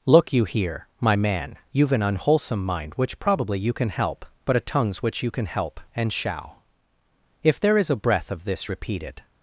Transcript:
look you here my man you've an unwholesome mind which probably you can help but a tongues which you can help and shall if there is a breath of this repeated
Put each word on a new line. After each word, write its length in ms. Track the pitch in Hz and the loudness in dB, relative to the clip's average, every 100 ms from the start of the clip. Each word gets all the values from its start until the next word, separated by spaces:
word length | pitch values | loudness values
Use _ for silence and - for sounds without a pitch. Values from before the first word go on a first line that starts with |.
| - | 8
look 260 | 160 - | 6 6
you 120 | 127 | 0
here 420 | 104 113 90 76 - _ | 0 -2 -4 -6 -14 _
my 160 | 113 | 2
man 420 | 101 104 92 143 - _ | 4 2 -2 -6 -14 _
you've 200 | 135 143 | 0 2
an 100 | 123 | 2
unwholesome 640 | 101 98 - 156 - 107 | 0 0 2 2 2 -2
mind 280 | 92 85 76 | -2 -4 -6
which 240 | 101 127 - | -4 -4 -2
probably 400 | 202 190 104 98 | -2 -2 -2 -2
you 120 | 107 | -2
can 180 | - 117 | -2 -4
help 360 | - 104 - - _ | -2 -4 -4 -16 _
but 100 | - | 0
a 40 | 123 | 0
tongues 440 | - 147 110 95 | 0 0 0 -2
which 180 | 117 - | -4 -2
you 80 | 120 | -4
can 160 | - | -4
help 340 | 107 110 82 - - | -4 -4 -6 -8 -12
and 160 | - 113 | -4 -2
shall 520 | - 110 82 - - _ _ _ _ _ _ _ _ | -2 -4 -6 -12 -20 _ _ _ _ _ _ _ _
if 160 | 156 - | 0 2
there 180 | 208 214 | 2 2
is 120 | 160 | 2
a 40 | |
breath 360 | 123 120 95 - | 0 2 0 0
of 120 | 87 | -8
this 280 | 95 92 - | -4 -6 -6
repeated 540 | 95 - 95 76 - _ _ | -8 -6 -6 -6 -14 _ _